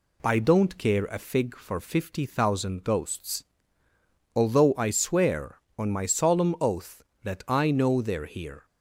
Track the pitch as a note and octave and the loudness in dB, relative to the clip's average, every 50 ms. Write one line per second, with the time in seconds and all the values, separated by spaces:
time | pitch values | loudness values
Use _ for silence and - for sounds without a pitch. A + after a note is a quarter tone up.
0 | _ _ _ _ - A2+ A#2 A2+ A2 C3+ E3+ F#3+ G3 F#3 - - - A2+ G2+ G2+ | _ _ _ _ 0 0 2 2 4 4 6 6 4 2 0 -2 0 2 2 2
1 | G2 - G#2 G2+ - - - C3 B2 A#2+ - - - - G2 E2+ - - - E3 | 0 -2 -8 -12 -10 -2 -2 -2 -2 -2 -8 -16 -10 -8 -8 -8 -6 -2 -2 -2
2 | D#3+ - - - C#3+ - - - A#2 G#2+ G2+ F#2+ F#2+ F#2+ F#2 F2+ - - G#2+ F#2 | -2 -2 -6 -6 -6 -4 -2 0 0 2 2 0 -2 -4 -6 -4 -2 0 0 0
3 | D#2 - G2+ - - - - - - _ _ _ _ _ _ _ _ _ _ _ | 0 -4 -10 -10 -8 -10 -10 -10 -10 _ _ _ _ _ _ _ _ _ _ _
4 | _ _ _ _ _ _ _ A#2 A#2 A2 A2+ C#3+ D3+ D3 C3 - A#2 G#2+ G2+ - | _ _ _ _ _ _ _ 0 0 2 4 4 4 4 4 0 -2 -2 -2 -2
5 | - - E3 F3+ F#3 C#3+ E2+ D2+ C#2 - - _ _ _ _ - A2 G#2 G2+ G2 | -2 0 0 2 2 2 0 -2 -8 -12 -16 _ _ _ _ -6 -4 -4 -2 -4
6 | G2 F#2+ - - D#3+ E3 F3 F3 F3 F3 E3 - D3+ A#2 F#2+ E2+ - - - - | -4 -4 -2 0 2 2 2 2 0 0 0 0 -2 -2 -2 -2 -8 -14 -20 -20
7 | _ _ _ _ - G2+ F#2 - - - B2+ C#3 D3+ D#3 D3 C3 C3 C3 C3 B2+ | _ _ _ _ -8 -8 -8 -8 -4 -2 0 0 2 2 2 2 2 2 2 0
8 | A#2 A2 F#2 D#2 D2+ - - F#2+ E2+ D2 C#2 - _ _ _ _ | 0 -2 -4 -4 -6 -10 -10 -10 -10 -10 -12 -16 _ _ _ _